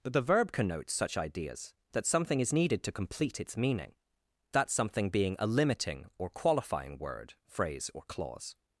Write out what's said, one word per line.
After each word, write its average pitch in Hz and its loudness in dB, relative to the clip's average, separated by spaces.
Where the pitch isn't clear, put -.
But 127 -4
the 139 4
verb 185 4
connotes 87 -2
such - -2
ideas 78 -6
that - 0
something 165 2
is 123 2
needed 151 4
to 101 -4
complete - -4
its - -8
meaning, 117 -2
that 135 4
something 107 0
being 95 2
a 110 0
limiting 113 0
or 90 -4
qualifying 71 -2
word, 60 -8
phrase, 76 -4
or - -10
clause. - -8